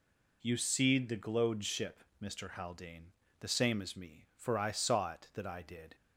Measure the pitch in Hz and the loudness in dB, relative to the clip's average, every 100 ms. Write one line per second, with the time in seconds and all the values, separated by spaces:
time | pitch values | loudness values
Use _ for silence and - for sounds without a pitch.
0 | _ _ _ _ 117 120 - - 135 131 | _ _ _ _ 0 0 0 4 6 6
1 | 120 110 110 113 117 107 101 - 98 - | 2 -4 0 4 4 2 -2 -4 -4 -6
2 | - _ 101 - 95 - 87 87 87 82 | -20 _ -10 -8 -10 -8 -8 -8 -12 -14
3 | 85 _ _ _ 107 - 123 110 92 95 | -18 _ _ _ -4 2 4 4 -2 -8
4 | 87 78 _ _ - 110 104 104 - 113 | -12 -16 _ _ -2 0 0 0 2 4
5 | 90 80 - - 98 90 85 85 80 - | 2 -6 -10 -8 -8 -10 -12 -16 -16 -20
6 | _ | _